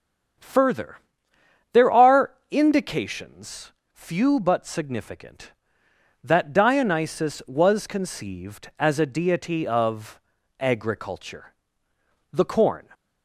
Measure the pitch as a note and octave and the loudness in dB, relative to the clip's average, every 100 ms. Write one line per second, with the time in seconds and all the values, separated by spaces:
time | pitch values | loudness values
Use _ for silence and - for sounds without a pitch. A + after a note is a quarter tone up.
0 | _ _ _ _ - C4 C4 C#3+ - - | _ _ _ _ -2 0 2 -2 -10 -16
1 | _ _ _ _ _ _ _ A#3 B3 A#3 | _ _ _ _ _ _ _ 4 4 8
2 | B3+ C4+ - _ _ B3+ D4+ D4 - C#3 | 8 6 2 _ _ 2 4 2 0 -6
3 | F#2+ - C2 D2+ G#2 - - _ _ _ | -6 -10 -14 -18 -18 -18 -20 _ _ _
4 | - E3 C4+ C#4+ F3+ F3+ - - D3 A#2+ | -8 -2 0 2 0 -2 -4 -10 -6 -8
5 | - F2+ A1+ A#1+ - _ _ _ _ _ | -8 -16 -18 -20 -20 _ _ _ _ _
6 | _ _ B2 E3 D3 D#3+ A3 C#4 A#3+ D#3+ | _ _ 0 0 2 2 4 2 0 -2
7 | D#3 - D#3 - - C3+ F3+ G#3 - G3+ | -4 -4 -6 -6 -8 2 2 2 -4 -8
8 | F#3 - G2+ F2+ F#2 G#2 - _ D3+ C#3+ | -8 -10 -12 -10 -12 -16 -20 _ -2 0
9 | D3+ C#3 F3 F3 - E3 D#3 A#2 A2+ A2 | -4 -2 -2 -4 -4 -6 -2 0 -2 -4
10 | G#2+ - _ _ _ _ C3 A#2 G#2+ G2+ | -14 -20 _ _ _ _ -4 -2 -4 -8
11 | - F2 - D#2 - _ _ _ _ _ | -10 -12 -14 -18 -20 _ _ _ _ _
12 | _ _ _ D3 F3+ A3 F#3+ D#2+ - _ | _ _ _ -4 -2 2 2 0 -14 _
13 | _ _ | _ _